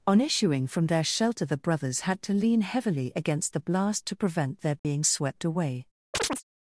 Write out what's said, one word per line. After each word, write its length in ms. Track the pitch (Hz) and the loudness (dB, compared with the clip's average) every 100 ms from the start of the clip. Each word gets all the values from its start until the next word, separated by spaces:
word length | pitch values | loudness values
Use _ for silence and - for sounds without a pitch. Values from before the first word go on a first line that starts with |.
| - | 6
On 120 | 202 | 4
issuing 460 | 294 - 202 135 | 4 2 2 2
from 220 | 131 180 160 | 0 0 2
their 160 | 165 | 2
shelter 420 | 156 - 226 233 | 2 0 0 0
the 120 | 143 143 | -2 -2
brothers 440 | - 160 135 127 | 0 0 0 -2
had 220 | 185 185 | -2 -4
to 100 | - | 0
lean 280 | 202 226 233 | 2 4 2
heavily 520 | 185 254 226 143 127 | 2 -2 0 -2 -2
against 380 | - 160 147 - | -2 -2 -2 -2
the 60 | 160 | -4
blast 480 | - 180 202 214 - | -2 0 0 -2 -6
to 80 | |
prevent 460 | 196 196 165 135 - | -2 -2 0 -2 -2
their 140 | 156 | -4
being 280 | 147 147 147 | -2 -2 0
swept 420 | 151 - 139 - | 0 0 -2 -2
away. 400 | 170 170 151 127 - _ _ - 440 277 - _ _ | -2 0 -2 -4 -10 _ _ -4 -4 -4 -8 _ _